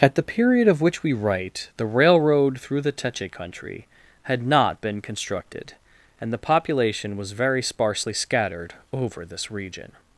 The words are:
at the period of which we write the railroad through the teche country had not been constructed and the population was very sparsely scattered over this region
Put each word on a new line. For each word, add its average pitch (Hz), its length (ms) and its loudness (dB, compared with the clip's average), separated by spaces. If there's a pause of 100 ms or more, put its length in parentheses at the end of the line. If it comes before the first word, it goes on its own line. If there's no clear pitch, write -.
at 139 120 4
the 165 80 2
period 240 440 4
of 160 140 4
which 165 220 2
we 156 100 0
write 98 640 -2
the 117 80 -2
railroad 143 720 4
through 139 220 -4
the 143 100 0
teche 117 400 -6
country - 540 -12 (380)
had 127 200 -2
not 120 380 2
been 104 180 -4
constructed - 760 -8 (460)
and 113 140 -4
the 113 60 -6
population 127 760 0
was 101 180 -8
very 131 280 0
sparsely 110 500 -2
scattered 92 640 -2 (200)
over 123 320 -6
this 87 260 -12
region 98 400 -10 (260)